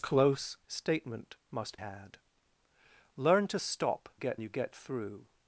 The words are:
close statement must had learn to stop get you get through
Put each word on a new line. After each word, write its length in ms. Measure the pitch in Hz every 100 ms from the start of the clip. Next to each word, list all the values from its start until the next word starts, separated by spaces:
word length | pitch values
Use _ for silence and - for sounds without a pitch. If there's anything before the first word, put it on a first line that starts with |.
close 560 | - 139 139 139 - - _
statement 680 | - - 160 - 113 - - _
must 260 | 127 104 -
had 420 | 107 98 98 - _ _ _ _ _ _ _ - _ -
learn 300 | 139 190 202
to 120 | 202
stop 500 | - - 135 - -
get 260 | _ 131 -
you 80 | 110
get 260 | 131 117
through 520 | - - 131 104 101 - _